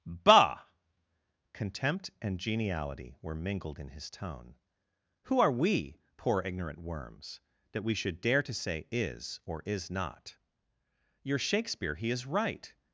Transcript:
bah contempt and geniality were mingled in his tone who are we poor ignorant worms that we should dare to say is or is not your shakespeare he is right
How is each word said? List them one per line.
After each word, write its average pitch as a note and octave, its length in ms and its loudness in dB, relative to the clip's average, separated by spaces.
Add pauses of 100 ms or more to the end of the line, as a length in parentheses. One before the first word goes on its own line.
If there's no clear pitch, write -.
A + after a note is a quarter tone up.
bah G2 600 8 (880)
contempt C3+ 560 -2 (120)
and F#2+ 180 -2
geniality D#2+ 800 -2
were D#2+ 140 -6
mingled E2+ 420 -4
in C#2+ 120 -10
his C#2+ 200 -14
tone C2 460 -10 (680)
who C4 160 0
are F#3+ 120 6
we A#2+ 460 0 (180)
poor G2+ 260 0
ignorant F2+ 360 -4
worms D2 640 -10 (320)
that G#2 120 -4
we A2+ 100 2
should F#2 260 -2
dare C3 220 4
to B2 120 -6
say E2 360 -4
is D2 560 -4
or D#2+ 200 -6
is G2 240 -4
not F#2 480 -6 (840)
your C3+ 160 0
shakespeare B2+ 580 -2
he A2 140 -2
is B2 160 -4
right D#3+ 480 -4 (200)